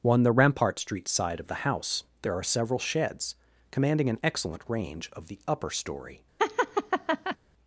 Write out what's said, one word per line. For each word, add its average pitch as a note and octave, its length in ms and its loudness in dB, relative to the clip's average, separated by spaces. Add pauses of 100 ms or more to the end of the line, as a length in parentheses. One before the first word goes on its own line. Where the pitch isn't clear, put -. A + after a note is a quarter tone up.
One A#2+ 220 6
the A#2+ 80 6
Rampart B2+ 480 6
Street - 280 -6
side E2+ 320 -2
of E2 60 -10
the - 160 -6
house - 440 -2 (180)
there A2 120 -2
are F#2 60 -2
several A#2 380 0
sheds, - 560 -4 (340)
commanding C#3+ 400 2
an A2+ 140 0
excellent - 440 -4
range E2 460 -6
of E2+ 140 -14
the G2 200 -14
upper - 240 -2
story. C2 500 -10 (1500)